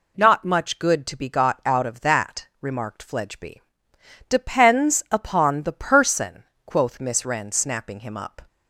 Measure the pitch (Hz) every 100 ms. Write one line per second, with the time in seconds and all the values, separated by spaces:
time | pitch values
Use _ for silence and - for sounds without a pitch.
0 | _ - 220 202 180 175 - - 170 165
1 | 135 135 131 139 131 - 135 127 123 117
2 | 147 147 95 - - _ 139 127 110 -
3 | - 127 101 - 85 - _ _ _ _
4 | _ - _ 254 - 262 233 247 302 -
5 | - 220 - 185 147 147 151 - - 277
6 | 262 - 95 85 _ _ - 156 123 -
7 | 131 117 127 117 101 - 143 117 - 101
8 | 117 107 - - - _